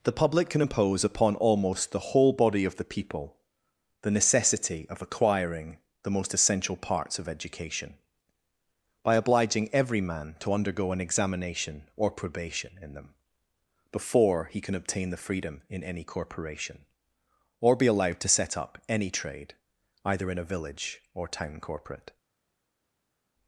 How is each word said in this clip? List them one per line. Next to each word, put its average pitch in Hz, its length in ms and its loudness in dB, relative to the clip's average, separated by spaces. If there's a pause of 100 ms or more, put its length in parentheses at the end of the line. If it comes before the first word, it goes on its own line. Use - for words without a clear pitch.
The 123 80 4
public 156 380 2
can 151 120 0
impose 101 440 2
upon 107 340 2
almost 101 540 2
the - 220 -6
whole 135 200 8
body 110 320 4
of 92 120 -2
the - 80 -6
people - 540 -8 (640)
the 104 100 0
necessity 101 760 2
of 90 140 -10
acquiring 85 760 0 (260)
the 98 60 -4
most 98 220 0
essential 95 440 2
parts - 420 -4
of 85 100 -8
education, 78 720 -10 (1040)
by 113 140 6
obliging 113 580 4
every 123 260 2
man 80 380 -6
to 101 140 -2
undergo 98 400 0
an 92 80 -2
examination 90 960 -4
or 104 160 0
probation 85 680 -8
in 73 140 -14
them, 71 200 -18 (760)
before 98 540 4
he 104 160 -8
can 98 160 -6
obtain 92 340 -4
the 90 60 -6
freedom 85 520 -6
in 92 140 -8
any 87 220 -8
corporation, - 800 -10 (760)
or 120 140 6
be 127 120 4
allowed 98 340 4
to - 80 -2
set - 280 2
up - 220 -8 (100)
any 107 220 0
trade, 71 440 -8 (500)
either 98 260 0
in 90 80 -4
a 87 60 -6
village 80 580 -8 (100)
or 87 140 -6
town 78 320 -8
corporate. - 540 -12 (1400)